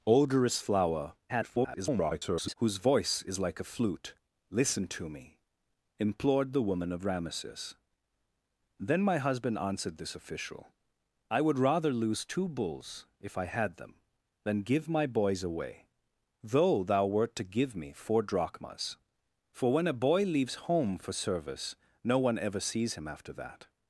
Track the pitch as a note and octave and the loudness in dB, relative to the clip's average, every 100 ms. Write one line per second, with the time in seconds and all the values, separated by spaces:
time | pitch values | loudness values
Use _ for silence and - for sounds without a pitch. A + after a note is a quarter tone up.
0 | - B2 C#3+ C3+ B2 - - G2 F2 D#2+ | 6 6 6 4 4 0 2 2 4 0
1 | D2 - _ B2 G#2+ B2 B2+ - F#2+ A#2 | -4 -12 _ -4 -2 0 -2 -2 -2 0
2 | D#2 D#2 - E2+ - - A2+ F#2+ B2 C3+ | 0 -2 -2 -2 -4 -2 -2 2 4 4
3 | - - - F#2+ F2+ - F#2+ - A2+ D#2 | 2 -4 -4 -2 -2 -4 -10 -2 -2 -2
4 | - - _ _ _ G#2 C3+ - F#2 - | -10 -18 _ _ _ 0 0 0 -4 -6
5 | E2 D2 - _ _ _ _ _ _ _ | -10 -12 -16 _ _ _ _ _ _ _
6 | G#2+ - C#3 C3+ C3+ C3+ G#2 F2+ F2 F2 | -2 0 2 2 2 0 2 0 -2 -2
7 | G2 F#2 E2 - - - - - _ _ | -2 -2 -4 -8 -10 -12 -14 -14 _ _
8 | _ _ _ _ _ _ _ _ G2+ E3+ | _ _ _ _ _ _ _ _ 0 2
9 | G3+ E3 C3+ B2+ B2 G2+ G2 G2 F#2+ D#2+ | 4 2 0 0 -2 -2 -2 -2 -6 -6
10 | D#2+ E2 - D#2 - - - _ _ _ | -10 -10 -10 -8 -8 -12 -18 _ _ _
11 | _ _ _ A#2 D#3 C3+ C3 E3 D#3 B2 | _ _ _ 2 2 4 4 4 0 0
12 | A2+ G#2+ - - F#3+ B2+ F#2 C2+ - - | 0 -2 -4 -4 -2 -2 -4 -4 -12 -16
13 | - _ G2+ - F2+ A#2 G#2 E2+ A1 _ | -18 _ -8 -6 -4 0 -2 -4 -18 _
14 | _ _ _ _ G#2+ G#2 G2+ D3 D#3 D#3+ | _ _ _ _ -2 -2 2 0 2 -2
15 | D3 A2+ G2+ F#2+ F2+ E2 C2 - _ _ | 0 2 2 0 -2 -4 -8 -10 _ _
16 | _ _ _ _ A2 C3 F#3 B2 F#2 G2 | _ _ _ _ 0 4 4 4 4 4
17 | G2+ G#2 A2+ - F#2+ G#2+ C3+ G2 D2 - | 4 2 0 -2 -2 0 0 -4 -10 -12
18 | - A2+ G#2 F#2+ D#2+ - D2+ - - - | 0 0 2 0 0 -4 -14 -8 -10 -10
19 | _ _ _ _ _ - B2 D3 F3 B2+ | _ _ _ _ _ 0 2 4 2 2
20 | B2+ F3+ G3+ D3+ B2 - - E3+ A2+ F2+ | 2 4 2 0 0 -4 0 2 2 -2
21 | - F#2+ - F2 C#2+ C2+ - - _ _ | -6 -4 -2 -2 -4 -10 -10 -12 _ _
22 | A2+ C3 B2+ A2+ G2+ G2 - A2+ A2+ - | 0 2 2 0 -2 -2 -4 -2 -2 -4
23 | D2+ D2 - - B1+ - - _ | -10 -12 -12 -12 -12 -14 -20 _